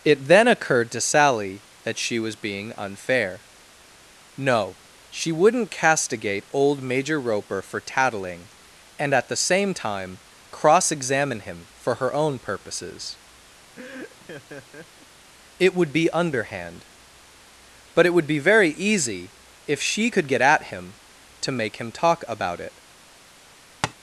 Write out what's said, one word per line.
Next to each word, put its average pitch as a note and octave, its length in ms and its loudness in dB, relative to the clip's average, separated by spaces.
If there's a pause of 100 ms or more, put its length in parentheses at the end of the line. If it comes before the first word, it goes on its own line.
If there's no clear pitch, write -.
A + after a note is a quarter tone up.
It C#3+ 220 4
then G3 220 8
occurred B2+ 440 2
to A#2 100 -6
Sally A2 640 2 (180)
that A2+ 160 -4
she A#2+ 200 -2
was A2 160 -4
being G#2 420 -8
unfair. G2+ 680 -4 (920)
No, A2+ 420 0 (320)
she - 220 -6
wouldn't G#3 380 2
castigate A2+ 800 0
old C#3+ 320 2
Major C3+ 400 -2
Roper G#2 400 -4
for - 180 -8
tattling, G2 720 -4 (480)
and C#3+ 160 -2
at B2 140 2
the B2 80 -6
same F#3+ 400 0
time F#2+ 440 -8 (300)
cross D#3+ 420 4
examine C3+ 500 -2
him F2 340 -14
for B2 200 -2
her B2+ 200 -2
own C#3+ 240 -2
purposes. - 800 -10 (2500)
It F#3 140 4
would E3+ 180 0
be D#3+ 180 2
underhand. G#2+ 760 -4 (1080)
But E3+ 120 6
it F3 80 2
would E3+ 120 4
be D3+ 120 -2
very F3+ 320 4
easy, D3 640 -2 (320)
if D3 160 -2
she A3+ 280 0
could F3+ 200 0
get B2 140 2
at D3 240 6
him, F2+ 300 -14 (460)
to D3 100 -4
make A2+ 260 -4
him A2+ 140 -8
talk E3+ 360 0
about F#2+ 320 -4
it. - 200 -14 (1200)